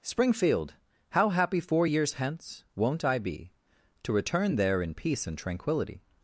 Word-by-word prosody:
"Springfield! 225 - +2 0.4
how 195 +5 +4
happy 180 -1 +2
four 165 0 +2
years 150 -2 +2
hence 145 +4 -6
won't 130 +10 0
I 130 -2 +3
be, 90 -5 -8 0.5
to - - -3
return 175 - +1
there 95 -3 +2
in 80 -2 -5
peace - - -3
and 80 -2 -7
tranquillity!" 90 -1 -4
150 Hz, 155 wpm, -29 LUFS, -, 0.5 s, how